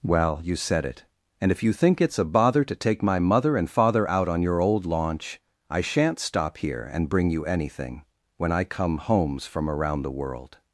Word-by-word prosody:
"Well, 80 -2 +2
you 90 +1 -3
said - - -1
it. - - -9 0.4
And 95 -1 +2
if - - -2
you 110 -1 +3
think 175 +8 +4
it's 165 -2 +1
a - - +4
bother 120 - +4
to - - -6
take 110 -2 -1
my 95 -3 +2
mother 125 +11 +3
and - - -1
father 115 -2 +3
out 95 -1 +1
on 85 0 0
your 85 0 +1
old 100 0 +2
launch, 80 -1 -4 0.3
I 85 +3 -1
sha'n't 155 - +1
stop 75 -2 -2
here - - -6
and 80 0 -3
bring 90 -3 +2
you 80 -2 -3
anything 75 -7 -5 0.3
when 85 0 -1
I 90 +2 +1
come 90 -4 -3
homes 75 - 0
from 75 -1 -4
around 75 -2 -2
the 70 - -5
world." 65 -2 -9
85 Hz, 210 wpm, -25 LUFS, 80-105 Hz, 0.4 s, think